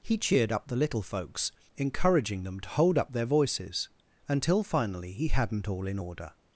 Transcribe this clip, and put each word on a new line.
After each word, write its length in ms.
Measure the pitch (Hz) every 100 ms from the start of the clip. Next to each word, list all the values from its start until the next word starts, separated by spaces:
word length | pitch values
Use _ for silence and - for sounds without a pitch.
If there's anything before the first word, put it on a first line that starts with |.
He 160 | - 220
cheered 340 | - 143 110
up 160 | - -
the 80 |
little 260 | 123 147 113
folks, 500 | 95 98 80 - - _ _ -
encouraging 680 | 139 - 185 175 107 98
them 160 | 92 95
to 100 | -
hold 280 | - 175 156
up 140 | -
their 140 | 123
voices, 640 | 117 151 139 - 90 - - _ _ _ -
until 360 | 143 - 196
finally 500 | 208 156 113 90 90
he 160 | 98 156
hadn't 400 | - 113 110 104
all 180 | 95 95
in 120 | 98
order. 380 | 90 85 80 _ _